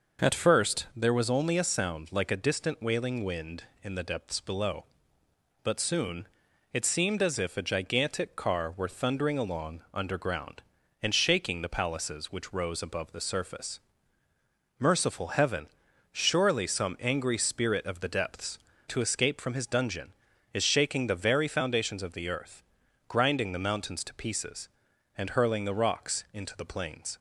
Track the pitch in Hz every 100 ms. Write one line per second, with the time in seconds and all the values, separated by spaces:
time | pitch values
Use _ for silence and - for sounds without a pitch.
0 | _ - 131 - 175 147 101 - - 117
1 | 117 120 117 127 160 170 175 - 92 80
2 | 85 98 95 98 139 151 - - 113 117
3 | 127 123 98 85 80 82 - _ 104 92
4 | 85 82 - - - 95 104 76 - _
5 | _ _ _ _ _ _ - 107 - 175
6 | 104 87 - _ _ _ _ 123 - -
7 | 185 208 190 123 92 - 92 98 92 123
8 | 147 - - - 110 87 82 92 92 -
9 | 127 135 147 143 107 82 78 82 - 95
10 | 92 92 92 85 - - _ _ _ _
11 | 110 - - 180 - 87 87 - 90 80
12 | - 76 - 92 - 95 87 82 82 85
13 | 80 85 - 95 90 - - - _ _
14 | _ _ _ _ _ _ _ _ 135 180
15 | - - 87 - 143 90 73 _ _ _
16 | _ - - 165 202 135 92 - 101 -
17 | 120 139 131 113 - - 117 101 - 87
18 | 90 101 90 - - - _ _ - 131
19 | 113 - 131 147 131 127 120 120 123 87
20 | 67 - _ _ _ 101 - 143 147 139
21 | 120 90 107 135 156 - 131 120 - 98
22 | 92 90 87 87 - - _ _ _ _
23 | _ 113 131 143 101 90 98 107 - -
24 | - - 117 104 - - - _ _ _
25 | _ - 98 - 117 107 101 101 113 87
26 | - - - 107 95 - 85 101 82 82
27 | - -